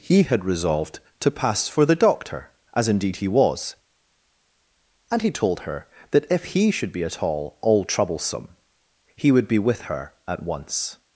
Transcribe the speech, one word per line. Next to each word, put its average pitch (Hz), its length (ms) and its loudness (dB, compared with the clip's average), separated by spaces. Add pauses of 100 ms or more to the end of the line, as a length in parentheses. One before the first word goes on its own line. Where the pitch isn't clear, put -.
He 190 200 4
had 113 200 2
resolved 85 560 -2 (200)
to - 100 2
pass 117 380 -2
for 151 180 2
the 160 100 4
doctor, - 540 0 (240)
as 110 160 0
indeed 98 280 0
he 101 100 -4
was; 98 480 0 (1400)
and 233 100 0
he 220 80 0
told 95 320 -2
her 76 260 -10 (220)
that 143 220 2
if 175 260 -2
he 208 140 4
should 104 200 -6
be 87 120 -4
at - 180 -6
all 76 400 -4
all 107 240 4
troublesome, - 720 -4 (600)
he 147 160 2
would 123 160 4
be 110 120 2
with 110 220 0
her 69 320 -8 (140)
at 90 140 -6
once. - 560 -8 (180)